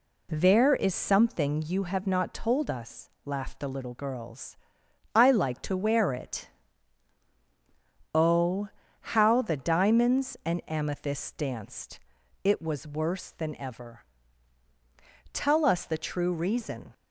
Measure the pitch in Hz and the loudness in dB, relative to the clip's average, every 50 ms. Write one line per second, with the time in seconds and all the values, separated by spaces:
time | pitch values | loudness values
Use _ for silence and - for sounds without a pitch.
0 | _ _ _ _ _ - 156 151 165 185 196 226 254 285 294 - - 190 - - | _ _ _ _ _ -6 -2 2 4 6 6 6 6 4 4 2 2 -2 -2 -4
1 | - - 202 202 233 220 - - 151 143 147 151 156 151 180 190 196 170 196 190 | 0 2 4 4 4 4 2 -2 0 0 0 -2 -2 -2 -2 -2 -2 -2 -4 -2
2 | 185 190 185 185 175 123 - - - 226 247 285 294 214 135 120 117 - - - | -2 0 0 0 -2 -2 -4 -4 -2 0 0 0 0 -2 -4 -6 -8 -12 -16 -20
3 | - _ _ _ _ 139 143 139 127 - - - 147 139 131 135 123 123 123 - | -20 _ _ _ _ -6 -4 -4 -4 -6 -6 -6 -8 -6 -6 -6 -6 -8 -8 -8
4 | 143 139 131 120 113 110 110 - - - - - _ _ _ _ _ _ _ _ | -6 -6 -6 -6 -10 -12 -12 -14 -16 -16 -18 -20 _ _ _ _ _ _ _ _
5 | _ _ _ 220 247 269 269 208 147 131 123 - - - 190 185 190 214 226 233 | _ _ _ 6 6 6 6 4 2 0 -2 -6 -4 -4 -4 -2 0 2 2 2
6 | 208 147 127 123 - - - - - - _ _ _ _ _ _ _ _ _ _ | 2 0 -2 -4 -8 -10 -12 -12 -12 -16 _ _ _ _ _ _ _ _ _ _
7 | _ _ _ _ _ _ _ _ _ _ _ _ _ _ _ _ _ _ _ _ | _ _ _ _ _ _ _ _ _ _ _ _ _ _ _ _ _ _ _ _
8 | - _ - 160 165 170 170 170 170 175 185 196 208 202 _ - _ _ _ _ | -20 _ 2 2 4 4 4 2 2 0 0 -4 -6 -8 _ -20 _ _ _ _
9 | - - - 226 208 214 233 254 240 202 160 143 - 170 165 170 190 208 226 233 | -14 -2 2 4 4 4 4 2 2 0 -4 -2 0 0 2 2 4 4 4 4
10 | 240 240 254 269 262 - - - _ 160 170 175 - - 156 156 151 151 147 - | 4 4 2 0 -2 -4 -10 -8 _ -4 -4 -4 -4 -4 -4 -2 -2 -2 -4 -4
11 | - 143 143 - - - _ - 151 135 127 113 101 - - - - _ - - | -4 -4 -4 -4 -8 -14 _ -4 -4 -4 -4 -6 -8 -10 -14 -16 -16 _ -18 -20
12 | - _ _ _ _ _ _ _ _ 196 208 - 165 160 151 143 - 156 143 151 | -20 _ _ _ _ _ _ _ _ 0 0 0 0 -4 -4 -4 -6 -8 -4 -2
13 | 156 165 185 - - - _ - 165 156 156 - 139 131 120 - 123 117 117 110 | -2 -2 -2 -4 -8 -18 _ -6 -6 -6 -6 -6 -8 -8 -8 -10 -14 -14 -16 -20
14 | _ _ _ _ _ _ _ _ _ _ _ _ _ _ _ _ _ _ _ _ | _ _ _ _ _ _ _ _ _ _ _ _ _ _ _ _ _ _ _ _
15 | - - - - _ - - - - 285 302 320 320 254 180 - - - 160 156 | -20 -20 -20 -20 _ -12 -10 -2 0 2 2 4 4 2 2 2 0 -4 -4 -4
16 | - - - 175 175 180 175 156 170 185 226 247 214 - 123 110 - 123 - _ | -4 -6 -4 -2 0 0 0 0 0 0 -2 -2 -4 -6 -10 -10 -12 -16 -20 _
17 | _ _ | _ _